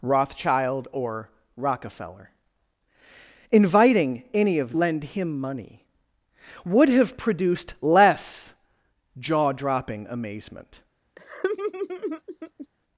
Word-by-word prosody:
Rothschild 135 -1 -1
or 115 -4 -7 0.3
Rockefeller 140 +3 -7 1.2
inviting 205 - +5
any 205 -6 +2
of 130 -2 -5
lend 165 -1 -1
him 160 -1 -6
money 135 -5 -10 0.8
would 245 - +5
have 255 -3 +3
produced 180 -5 -2
less 185 +7 +4 0.7
jaw 150 +2 +1
dropping 130 -6 -5
amazement. 110 -3 -12
140 Hz, 75 wpm, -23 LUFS, 130-185 Hz, 1.2 s, inviting